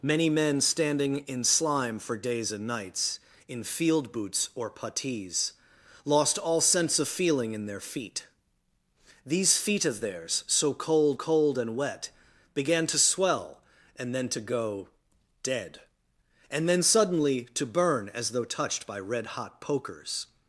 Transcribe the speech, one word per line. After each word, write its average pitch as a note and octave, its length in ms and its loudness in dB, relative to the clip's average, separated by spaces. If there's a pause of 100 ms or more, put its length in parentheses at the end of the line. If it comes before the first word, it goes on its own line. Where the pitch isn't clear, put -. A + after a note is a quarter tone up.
Many D#3 280 4
men D3+ 300 2
standing C#3+ 580 0
in C3 240 -6
slime C3 560 2
for A#2 180 -6
days A2+ 340 -2
and G#2 140 -6
nights A2 540 -4 (280)
in A#2+ 160 -10
field D#3+ 480 0
boots G2+ 440 -4
or A#2 120 -6
puttees G#2 840 -6 (540)
lost D3 340 4
all E3 200 0
sense E3+ 380 4
of C#3+ 100 2
feeling C#3 460 0
in G#2+ 140 -6
their G2+ 120 -8
feet. - 460 -10 (1000)
These F3 340 2
feet G#3 280 0
of A2+ 160 -2
theirs, F2+ 460 -4
so D3 260 2
cold D3+ 460 2
cold D3+ 460 2
and A2+ 180 -4
wet, B2 340 -4 (440)
began D#3+ 340 2
to D3+ 100 -2
swell, C#3 600 2 (380)
and B2 180 -4
then B2+ 140 -2
to C3 100 -4
go G#2+ 480 -4 (560)
"dead," A#2+ 380 -4 (680)
and D#3+ 200 0
then F3+ 140 4
suddenly D#3+ 580 4 (140)
to C#3+ 100 -2
burn B2 480 2
as A2+ 160 -4
though A#2 160 -2
touched - 420 -4
by G2+ 100 -8
red A2+ 380 -6
hot A2 240 -10
pokers. - 680 -6 (220)